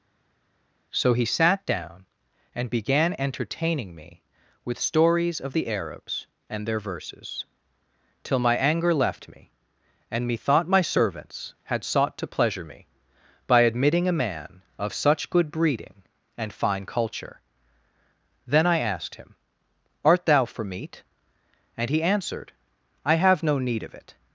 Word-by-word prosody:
So 125 Hz, -, +3 dB
he 120 Hz, 0 st, +1 dB
sat 170 Hz, -, +3 dB
down 85 Hz, +1 st, -4 dB, 0.5 s
and 120 Hz, 0 st, -3 dB
began 135 Hz, -, +2 dB
entertaining 135 Hz, -, -3 dB
me 85 Hz, +1 st, -18 dB, 0.4 s
with 120 Hz, 0 st, -4 dB
stories 170 Hz, +1 st, +3 dB
of 135 Hz, 0 st, -7 dB
the 160 Hz, -, -1 dB
Arabs 105 Hz, -3 st, -5 dB, 0.2 s
and 105 Hz, 0 st, -6 dB
their 110 Hz, -1 st, -1 dB
verses, 95 Hz, -6 st, -8 dB, 0.8 s
till 130 Hz, -, 0 dB
my 120 Hz, 0 st, +3 dB
anger 165 Hz, +6 st, +3 dB
left 135 Hz, -5 st, -1 dB
me -, -, -22 dB, 0.6 s
and 120 Hz, +2 st, -2 dB
methought 140 Hz, +8 st, +2 dB
my 190 Hz, +1 st, +5 dB
servants 115 Hz, -, -2 dB
had -, -, -3 dB
sought -, -, +1 dB
to -, -, -5 dB
pleasure -, -, 0 dB
me -, -, -18 dB, 0.6 s
by 120 Hz, -1 st, +7 dB
admitting 145 Hz, +10 st, +3 dB
a 170 Hz, -3 st, +1 dB
man 95 Hz, -4 st, -5 dB
of 105 Hz, +1 st, -4 dB
such 150 Hz, +1 st, +1 dB
good 175 Hz, -4 st, +2 dB
breeding 140 Hz, -, -2 dB, 0.3 s
and 110 Hz, -3 st, -5 dB
fine 100 Hz, 0 st, -1 dB
culture. 115 Hz, +2 st, -5 dB, 1.0 s
Then 155 Hz, +6 st, +4 dB
I 170 Hz, -2 st, +4 dB
asked 100 Hz, -, -3 dB
him, -, -, -19 dB, 0.7 s
"Art 175 Hz, +4 st, +5 dB
thou 145 Hz, -5 st, +6 dB
for 115 Hz, -1 st, -7 dB
meat?"; 95 Hz, -2 st, -9 dB, 0.7 s
and 120 Hz, 0 st, -2 dB
he 155 Hz, +3 st, +1 dB
answered, 195 Hz, +2 st, -1 dB, 0.5 s
"I 155 Hz, +3 st, +5 dB
have 185 Hz, -1 st, +4 dB
no 145 Hz, -2 st, +2 dB
need 120 Hz, -4 st, -2 dB
of -, -, -14 dB
it." -, -, -18 dB
125 Hz, 145 wpm, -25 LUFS, 110-165 Hz, 1.0 s, by